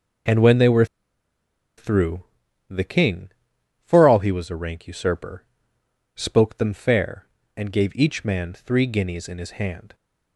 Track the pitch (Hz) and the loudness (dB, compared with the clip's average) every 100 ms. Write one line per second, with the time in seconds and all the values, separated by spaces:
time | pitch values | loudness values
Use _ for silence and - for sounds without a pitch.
0 | _ _ - 110 117 123 123 117 113 _ | _ _ -2 4 4 6 4 4 0 _
1 | _ _ _ _ _ _ _ _ - 101 | _ _ _ _ _ _ _ _ -2 0
2 | 85 87 _ _ _ _ _ 95 95 - | 0 -6 _ _ _ _ _ -8 -4 0
3 | 151 90 95 _ _ _ _ _ _ 170 | -2 -4 -16 _ _ _ _ _ _ 6
4 | 151 110 101 90 85 85 85 82 - 92 | 6 4 2 -4 -6 -10 -10 -12 -16 -6
5 | 92 87 - 92 _ _ _ _ _ _ | -4 -4 -10 -18 _ _ _ _ _ _
6 | _ - - - 110 - 110 101 - 113 | _ -12 0 2 2 -2 -6 -4 -2 0
7 | - - _ _ _ - 104 101 98 113 | -2 -12 _ _ _ -12 -6 -2 -2 0
8 | 151 - 107 92 87 87 - 123 127 107 | -2 -2 -6 -6 -6 -12 -4 -2 -2 -2
9 | 92 85 87 90 85 - 98 82 - _ | -4 -8 -10 -12 -12 -6 -8 -8 -18 _
10 | _ _ _ | _ _ _